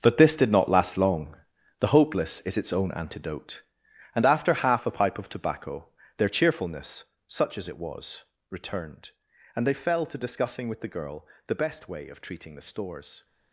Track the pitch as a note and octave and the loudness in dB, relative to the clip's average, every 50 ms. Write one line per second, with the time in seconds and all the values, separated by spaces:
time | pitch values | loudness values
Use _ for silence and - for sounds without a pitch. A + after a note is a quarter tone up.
0 | - A#2+ - - D#3+ D3+ - - C#3 A2 G#2 G2 - - F#2 F#2 F2 - - F#2+ | 6 4 8 10 8 8 8 4 4 4 6 4 4 6 4 4 4 4 2 2
1 | F#2+ G2 F2+ D#2 D2+ D2 - - _ _ _ _ _ _ _ _ - G#2 - D3+ | 2 2 2 0 -6 -10 -16 -20 _ _ _ _ _ _ _ _ 0 6 6 6
2 | D3 - - F#2 D#2+ - - - - F#2+ - - - - F2+ F#2 G2 F2+ - D2+ | 6 6 2 -2 -2 0 -2 -2 -2 -2 -2 0 0 0 0 0 0 -2 -4 -6
3 | E2 D#2+ - - - D#2+ D2+ C2 - - - - _ _ _ _ _ _ _ - | -8 -8 -10 -8 -8 -8 -8 -8 -8 -10 -12 -12 _ _ _ _ _ _ _ -20
4 | - - _ A#2+ A2+ C3 D3+ D#3+ - F3+ D#3+ - - C3 B2 A#2 - A2+ - - | -20 -6 _ 2 4 4 4 4 2 0 0 2 2 2 2 2 0 -6 0 0
5 | G2+ F#2+ - - G2 - - G2 - E2 C#2+ - - - C#2+ C#2+ - _ _ _ | 0 0 0 -6 -10 -10 -10 -4 -4 -4 -4 -4 -8 -10 -10 -10 -12 _ _ _
6 | - _ _ - G#2+ G2 - - E3+ E3+ D#3+ - F#2+ F2 E2 C#2+ C#2 - - - | -20 _ _ -2 0 0 2 4 4 2 2 0 -6 -6 -6 -8 -8 -8 -8 -8
7 | - _ _ _ _ _ - - D3+ - - G#2 F2+ E2+ - - E2+ D#2+ - - | -10 _ _ _ _ _ 0 0 0 0 -2 -8 -8 -8 -8 -10 -10 -10 -10 -10
8 | - - - - - _ _ _ _ _ F#2+ F2+ - - - F#2 E2 D2+ - - | -10 -10 -10 -10 -14 _ _ _ _ _ -12 -10 -8 -6 -6 -6 -8 -8 -14 -18
9 | - - _ _ _ _ _ _ _ _ _ B2 A#2+ C3+ C#3 - - F3 E3+ E3+ | -20 -20 _ _ _ _ _ _ _ _ _ -2 0 0 -2 0 -2 -2 0 0
10 | D#3+ - - B2+ A#2 A#2+ - - B2+ A#2+ - - B2 A#2 A2 - - G2+ - F2 | -2 -6 -6 -8 -6 -6 -2 -2 -2 -2 -2 -4 -4 -8 -8 -8 -10 -8 -8 -8
11 | D2+ C#2+ D2 D2+ _ _ - _ _ - A2+ - D#3 D#3 - - - - F2+ D#2 | -8 -8 -10 -12 _ _ -20 _ _ -6 -4 -4 -2 -4 -6 -10 -12 -12 -12 -12
12 | C#2+ C#2 C#2+ - - - F#2 D#2+ - D#2+ D2+ C#2+ - - - - G2+ F#2 E2 C#2+ | -12 -14 -14 -16 -12 -12 -12 -12 -12 -16 -14 -10 -10 -8 -6 -6 -8 -8 -10 -12
13 | D2 - - - _ _ _ _ _ _ | -12 -14 -14 -16 _ _ _ _ _ _